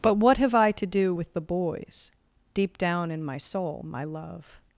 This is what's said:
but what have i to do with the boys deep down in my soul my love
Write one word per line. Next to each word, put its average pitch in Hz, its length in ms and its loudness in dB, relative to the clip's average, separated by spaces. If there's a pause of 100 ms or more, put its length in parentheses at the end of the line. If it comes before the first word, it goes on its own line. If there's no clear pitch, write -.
but 214 140 4
what 240 220 6
have 247 180 2
i 214 160 6
to 208 140 -4
do 190 280 0
with 170 220 -6
the 170 80 -4
boys - 680 -6 (420)
deep 196 240 0
down 175 340 0
in 160 120 -6
my 139 140 -6
soul 175 480 -6
my 147 200 -8
love 156 540 -12 (180)